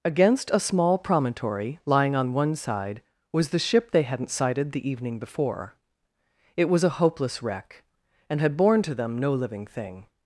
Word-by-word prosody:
Against 185 - +4
a 210 - +4
small 180 -1 +2
promontory, 125 - -2
lying 140 -1 +3
on 130 -2 0
one 145 +3 +1
side, 105 -6 -6 0.3
was 160 -2 +1
the 175 - 0
ship 230 +7 +2
they 165 - +5
hadn't 130 -3 -5
sighted 140 +2 -1
the 140 -2 -5
evening 120 -3 -6
before. - - -5 0.8
It 170 -1 +3
was 175 0 +3
a 180 - +2
hopeless 160 -8 0
wreck, 100 -5 -8 0.4
and 150 0 -2
had 150 -2 +1
borne 215 +4 +6
to 155 -8 -5
them 115 -1 -4
no 140 +2 0
living 115 -6 -5
thing. 95 -3 -12
140 Hz, 175 wpm, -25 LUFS, 120-170 Hz, 0.8 s, borne